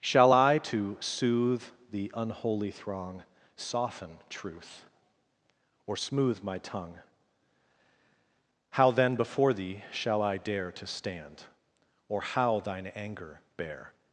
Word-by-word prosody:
Shall 130 Hz, -2 st, +9 dB
I, 135 Hz, +4 st, +8 dB
to 105 Hz, -9 st, -3 dB
soothe 120 Hz, -1 st, +1 dB, 0.3 s
the 100 Hz, -1 st, -5 dB
unholy 110 Hz, -2 st, -3 dB
throng, 95 Hz, -3 st, -9 dB, 0.3 s
Soften 110 Hz, -9 st, -5 dB
truth, -, -, -12 dB, 1.0 s
or -, -, -5 dB
smooth 130 Hz, -7 st, 0 dB
my 95 Hz, -2 st, -6 dB
tongue? 85 Hz, -4 st, -10 dB, 1.7 s
"How 130 Hz, -1 st, +7 dB
then 125 Hz, 0 st, +4 dB
before 130 Hz, +3 st, +3 dB
Thee 95 Hz, -1 st, -8 dB
shall 105 Hz, -2 st, 0 dB
I 100 Hz, -2 st, 0 dB
dare 95 Hz, -1 st, -4 dB
To -, -, -13 dB
stand, 75 Hz, -6 st, -8 dB, 0.6 s
or 105 Hz, -1 st, -3 dB
how 115 Hz, -3 st, +1 dB
Thine 95 Hz, -2 st, -7 dB
anger 95 Hz, -7 st, -11 dB, 0.2 s
bear? -, -, -9 dB
105 Hz, 115 wpm, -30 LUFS, 95-125 Hz, 1.7 s, Shall